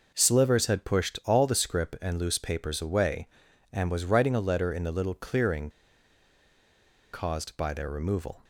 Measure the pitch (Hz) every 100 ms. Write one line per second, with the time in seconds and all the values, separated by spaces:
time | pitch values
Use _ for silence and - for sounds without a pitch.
0 | _ - - 123 131 120 - 98 - 98
1 | - - - 117 139 117 - 87 82 -
2 | 92 85 87 - - 82 78 76 80 98
3 | 90 - - _ _ _ _ 101 90 87
4 | 87 113 131 123 95 90 90 82 85 85
5 | 95 92 - 127 113 78 76 _ _ _
6 | _ _ _ _ _ _ _ _ _ _
7 | _ - 87 80 - - 78 71 73 73
8 | 85 98 78 -